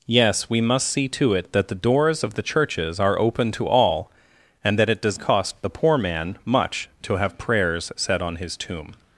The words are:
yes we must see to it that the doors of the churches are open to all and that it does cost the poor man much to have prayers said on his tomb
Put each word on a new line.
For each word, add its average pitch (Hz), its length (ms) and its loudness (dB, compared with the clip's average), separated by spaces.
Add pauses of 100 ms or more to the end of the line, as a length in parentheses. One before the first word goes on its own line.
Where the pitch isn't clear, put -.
yes 117 440 2
we 113 120 2
must 120 260 0
see 139 220 -2
to 127 240 0
it 90 200 -4
that 98 140 2
the 101 80 -6
doors 143 480 2
of 107 100 -4
the 107 80 -4
churches 87 580 -2
are 98 200 2
open 113 340 2
to 104 140 -4
all 90 440 2 (520)
and 104 140 2
that 107 120 4
it 110 120 0
does 104 180 0
cost - 420 0
the 95 80 -4
poor 156 280 2
man 87 460 -4
much 120 460 -2 (120)
to - 140 -2
have 95 240 -4
prayers 87 580 -2
said 90 260 -2
on 85 160 -6
his 87 180 -8
tomb 78 400 -10 (220)